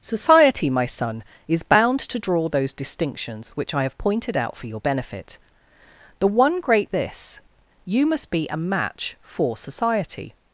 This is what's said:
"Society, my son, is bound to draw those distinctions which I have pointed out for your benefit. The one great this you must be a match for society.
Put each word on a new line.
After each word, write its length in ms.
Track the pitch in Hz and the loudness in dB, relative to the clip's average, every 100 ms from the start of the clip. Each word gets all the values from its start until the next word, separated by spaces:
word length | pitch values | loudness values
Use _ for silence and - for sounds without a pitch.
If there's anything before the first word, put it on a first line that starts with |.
"Society, 640 | - 226 - 320 285 - 143 | 0 2 6 8 8 4 0
my 160 | 127 123 | 0 0
son, 360 | - 117 113 - - - | 0 -2 -6 -12 -20 -2
is 140 | 165 | -2
bound 380 | - 214 233 269 | 4 4 4 0
to 180 | - 240 | -4 -4
draw 320 | 196 175 160 | 0 0 2
those 240 | 143 135 | 0 -2
distinctions 760 | - 139 - 151 - - 110 113 | -2 -2 -2 -4 -4 -10 -8 -8
which 240 | - - | -6 -4
I 80 | 147 | -2
have 160 | 131 - | -2 -2
pointed 360 | 202 214 233 | -2 0 -2
out 220 | 165 113 - | -2 -2 -6
for 80 | |
your 140 | 120 110 | -10 -4
benefit. 580 | 147 135 - 98 - - _ _ _ _ - - - _ | -2 -2 -4 -12 -14 -18 _ _ _ _ -20 -20 -20 _
The 100 | 202 | 2
one 320 | 214 277 359 | 4 2 2
great 320 | 311 220 - | 2 2 2
this 500 | 180 107 - - - _ _ _ _ - | -4 -4 -2 -4 -4 _ _ _ _ -4
you 200 | 220 302 | 0 2
must 260 | 311 - | 0 -2
be 180 | 170 156 | -2 -2
a 80 | 156 | -4
match 580 | 170 196 104 - - - | -2 -2 -4 -6 -10 -10
for 340 | - - 139 220 | -14 -2 -2 -2
society. 800 | - - 233 226 170 - - _ _ | -4 -2 0 -2 -4 -8 -12 _ _